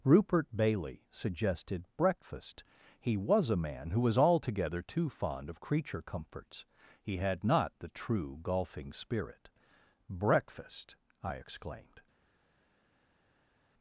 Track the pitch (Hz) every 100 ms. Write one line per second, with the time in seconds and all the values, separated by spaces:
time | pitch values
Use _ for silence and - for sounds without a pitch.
0 | 131 175 202 175 151 107 110 107 73 60
1 | _ - 110 85 104 87 - 92 85 -
2 | 180 170 - 69 - - - _ - _
3 | 123 104 107 214 131 95 78 65 78 104
4 | 123 110 156 170 - 98 80 87 - -
5 | 160 - 80 67 71 82 - 147 - 82
6 | - 87 78 - - - - _ - _
7 | - 92 98 92 104 156 82 _ 82 -
8 | - 110 71 69 85 92 90 - 69 -
9 | - 113 - - - _ _ _ _ _
10 | - 92 104 147 - - - - - -
11 | _ _ 87 67 - - - 60 - -
12 | _ _ _ _ _ _ _ _ _ _
13 | _ _ _ _ _ _ _ _